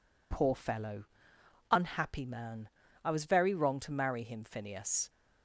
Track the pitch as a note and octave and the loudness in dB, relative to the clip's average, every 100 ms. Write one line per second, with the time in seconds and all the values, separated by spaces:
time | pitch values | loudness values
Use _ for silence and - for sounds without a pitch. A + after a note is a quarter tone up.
0 | _ _ _ - C#3 B2+ - A2+ A2 G#2 | _ _ _ 2 2 2 -4 -4 -4 -8
1 | G#2+ _ - - - _ _ F3 F3 - | -12 _ -20 -20 -20 _ _ 2 2 -2
2 | D3+ - B2+ A#2 A#2 A2+ A2 _ _ _ | -4 -4 -6 -8 -8 -10 -12 _ _ _
3 | D#3+ D#3 D3+ F#3 F#3 F#3+ C#3+ C#3 C#3+ C#3 | -2 0 4 6 6 4 2 2 -4 0
4 | C3+ A#2+ A2+ A2+ G#2+ A2+ G#2 F#2+ G2 - | 0 0 -6 -10 -8 -10 -8 -8 -2 -2
5 | - _ _ _ | -2 _ _ _